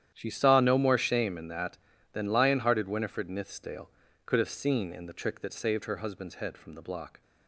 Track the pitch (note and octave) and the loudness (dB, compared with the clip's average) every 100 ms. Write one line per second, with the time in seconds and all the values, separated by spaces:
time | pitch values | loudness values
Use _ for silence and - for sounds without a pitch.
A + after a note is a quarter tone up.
0 | _ - A2+ - C#3 C3+ B2 C3 C3+ B2 | _ -10 -8 2 6 8 6 4 4 2
1 | - A#2+ A2 F2 E2 E2+ F2+ - _ _ | 2 0 0 -4 -8 -4 -6 -6 _ _
2 | _ G#2+ G#2 A2+ C3+ C3+ A#2 A2+ F#2+ G#2+ | _ -6 0 4 4 4 2 2 0 -2
3 | G#2+ - F2+ F#2+ G2 - F2 D#2 - _ | -2 -4 -4 -6 -6 -10 -10 -10 -12 _
4 | _ _ - A#2+ A2 - C#3+ C3 F2+ F2 | _ _ 0 0 2 -2 0 0 -2 -6
5 | F2 - A2+ - G2 - A2+ G#2+ - G2 | -10 -6 -6 -4 -10 -4 -2 -2 -2 -4
6 | G#2+ F#2+ F#2 - G2+ - - D#2+ E2+ F2 | -6 -6 -10 -6 -8 -8 -16 -12 -8 -8
7 | D2+ - _ _ | -8 -16 _ _